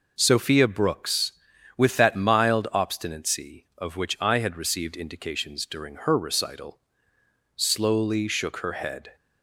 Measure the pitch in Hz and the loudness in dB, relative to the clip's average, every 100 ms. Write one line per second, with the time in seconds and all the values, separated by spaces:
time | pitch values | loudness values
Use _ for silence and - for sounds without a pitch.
0 | _ - - 123 - 139 123 98 101 78 | _ -2 4 4 6 4 4 2 0 0
1 | - - - _ _ _ - - 127 - | -4 -2 -2 _ _ _ -16 2 2 6
2 | 113 101 101 110 113 113 101 98 92 - | 4 4 4 4 4 2 0 -2 -2 -4
3 | 87 78 - - 71 80 _ - 87 85 | -8 -6 -4 -4 -6 -20 _ -10 -8 -4
4 | 90 - 104 120 110 82 80 90 82 85 | -6 0 0 2 0 -4 -4 -4 -6 -6
5 | 80 85 82 76 76 71 - 80 73 71 | -10 -8 -6 -6 -8 -8 -10 -10 -10 -6
6 | - 147 78 - - 69 71 - _ _ | 0 0 2 -2 -4 -8 -16 -16 _ _
7 | _ _ _ _ _ - - - 107 110 | _ _ _ _ _ -6 -2 0 2 2
8 | 110 110 107 - 87 - 90 - 76 67 | 2 0 -2 -4 -4 -6 -8 -6 -8 -8
9 | - _ _ _ | -16 _ _ _